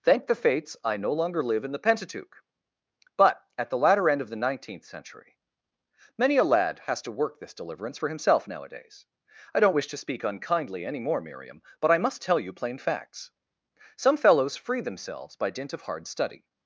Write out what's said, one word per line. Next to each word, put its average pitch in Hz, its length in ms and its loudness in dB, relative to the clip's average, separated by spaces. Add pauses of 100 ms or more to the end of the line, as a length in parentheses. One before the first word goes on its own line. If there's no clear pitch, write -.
Thank 208 220 4
the 233 100 2
fates, 147 480 0
I 107 140 0
no 104 160 -2
longer 165 300 -2
live 113 200 0
in 135 100 -8
the 143 60 -8
Pentateuch, 208 640 -2 (760)
but 190 260 4 (120)
at 120 140 -4
the 131 80 -2
latter 175 320 4
end 147 100 2
of 117 100 -6
the 113 60 -8
nineteenth 117 480 -6
century. - 540 -18 (800)
Many 269 200 2
a 240 60 6
lad 101 420 4
has 131 180 -4
to 120 80 -8
work 127 280 -4
this 85 140 -16
deliverance 87 460 -10
for 156 100 -4
himself 143 400 2
nowadays. - 600 -14 (460)
I - 60 0
don't 196 160 4
wish 143 140 0
to 147 100 -10
speak 127 260 -8
unkindly 101 640 -4
any 135 140 -6
more, 120 200 -2
Miriam, 67 440 -14 (180)
but 156 100 4
I 165 60 6
must 220 240 -2
tell 175 180 2
you 95 140 -6
plain 123 240 -6
facts. - 540 -8 (640)
Some 285 220 2
fellows 151 380 6
free 247 260 -4
themselves 90 540 -10
by 101 140 -2
dint 127 240 -8
of 160 100 -12
hard 82 240 -8
study. - 400 -6 (200)